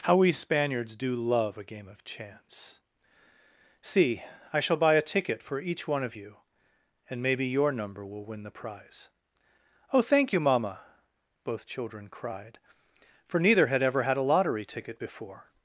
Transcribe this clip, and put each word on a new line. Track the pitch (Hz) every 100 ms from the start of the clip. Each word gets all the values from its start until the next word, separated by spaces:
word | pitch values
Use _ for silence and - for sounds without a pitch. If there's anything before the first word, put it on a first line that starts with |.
How | -
we | 185 185
Spaniards | 151 - 151 147 127 113
do | 110 131
love | 123 117 120 107 101
a |
game | 101 107 98
of | 98
chance! | - - 104 98 _ - - - _ _ _ _ _ _ _ _ _ _
See, | - 202 143 107 - - -
I | 151
shall | - 156
buy | 160
a | 156
ticket | 151 196 180 113
for | - 139
each | 180 170 -
one | 143
of | 127 110
you, | 101 107 _ _ _ _ _ _ _
and | 123
maybe | 131 131 131
your | 135 147
number | 127 101 98 101
will | 104
win | 104 107
the | 104
prize."" | - 113 101 - - - _ _ _ _ _ _ _ _
Oh, | 262
thank | 226 285 277
you, | 180
mamma!" | 147 123 107 92 - _ _ _ _ _
both | - 113
children | - - 113 107 101
cried, | - 123 95 104 - _ _ _ _ _ _
for | _ 175
neither | 180 208 135
had | 131
ever | 131 131
had | 123 135
a |
lottery | 135 165 185 110
ticket | 104 120 110 117
before. | 113 - 104 95 - _